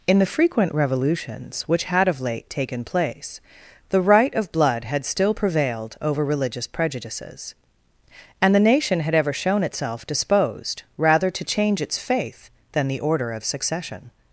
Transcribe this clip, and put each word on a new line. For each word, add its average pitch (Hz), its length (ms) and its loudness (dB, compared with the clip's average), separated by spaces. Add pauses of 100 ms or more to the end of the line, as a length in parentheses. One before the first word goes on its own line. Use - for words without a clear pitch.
In 190 120 4
the 196 60 6
frequent 247 480 0
revolutions 131 920 -2
which 170 180 0
had 185 220 2
of 151 120 -2
late 120 300 -6
taken 127 340 -6
place, - 560 -4 (500)
the 190 120 2
right 208 320 6
of 208 180 -2
blood 131 320 2
had 131 220 -4
still 202 280 0
prevailed 139 680 -2
over 151 220 0
religious 135 440 -2
prejudices; - 880 -6 (880)
and 190 140 6
the 202 100 6
nation 220 360 2
had 156 120 -2
ever 147 200 2
shown 196 300 0
itself 117 440 -6
disposed 143 760 0 (140)
rather 160 340 4
to 170 140 -8
change 208 360 0
its - 180 -4
faith 180 500 -4 (220)
than 139 160 0
the 135 140 -2
order 131 320 -2
of 110 120 -8
succession. 139 680 -6 (220)